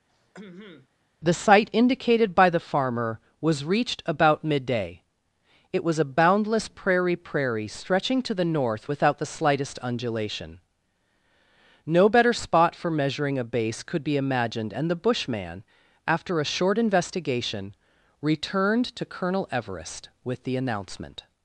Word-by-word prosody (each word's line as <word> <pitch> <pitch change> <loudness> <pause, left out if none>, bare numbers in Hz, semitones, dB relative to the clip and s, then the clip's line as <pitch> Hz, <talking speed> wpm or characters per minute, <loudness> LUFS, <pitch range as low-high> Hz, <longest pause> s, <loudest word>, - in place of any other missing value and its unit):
The 175 +2 +3
site 200 +4 +6
indicated 230 -3 +3
by 185 -1 +8
the 170 -1 0
farmer 120 -7 -3 0.2
was 155 -2 0
reached 200 +10 -1
about 155 -1 +3
midday. 125 - -3 0.7
It 185 -2 -2
was 165 -1 0
a 150 -4 -1
boundless 205 +7 +3
prairie 180 -2 0
prairie 130 -11 -3
stretching 195 - -1
to 230 -2 -4
the 180 -3 0
north 120 -7 -2
without 145 0 +1
the 155 - -5
slightest 140 -3 -1
undulation. 110 -8 -6 1.2
No 175 +7 +6
better 240 +1 +6
spot 170 -5 +3
for 175 - -5
measuring 140 -2 -1
a 125 - -3
base 115 -1 -4
could 170 +1 -5
be 150 -1 -1
imagined, 120 -6 -2
and 155 +6 -3
the 175 -1 -3
bushman, 105 - -2 0.4
after 165 0 0
a - - -2
short 190 +9 +1
investigation, 135 - -1 0.5
returned 195 +10 +1
to - - -7
Colonel 185 0 -4
Everest 95 -10 -8 0.2
with 125 -1 -7
the 130 -1 -3
announcement 115 -8 -7
155 Hz, 135 wpm, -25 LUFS, 120-185 Hz, 1.2 s, by